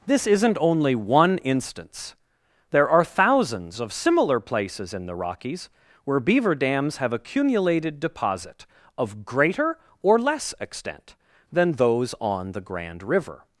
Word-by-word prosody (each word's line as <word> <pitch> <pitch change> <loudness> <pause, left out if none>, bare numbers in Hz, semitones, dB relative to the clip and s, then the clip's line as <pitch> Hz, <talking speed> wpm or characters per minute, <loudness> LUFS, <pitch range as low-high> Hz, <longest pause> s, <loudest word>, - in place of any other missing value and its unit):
This 275 -2 +2
isn't 210 0 +4
only 155 -5 +3
one 150 - +4
instance. 130 -3 -5 0.6
There 145 0 +4
are 170 +1 +6
thousands 190 - +1
of 120 -3 -7
similar 335 - +3
places 100 -3 -5
in 95 -3 -8
the 90 -1 -9
Rockies 90 - -8 0.4
where 140 0 +1
beaver 195 - +3
dams 140 +1 -1
have 125 -3 -2
accumulated 170 - 0
deposit 165 +1 -5 0.3
of 105 -4 -6
greater 180 - +1 0.2
or 210 +4 +6
less 290 - -2
extent - - -11 0.4
than 175 -1 +2
those 120 -2 +1
on 95 -3 -4
the 105 - -8
Grand 85 -3 -10
River. - - -2
140 Hz, 135 wpm, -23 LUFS, -, 0.6 s, are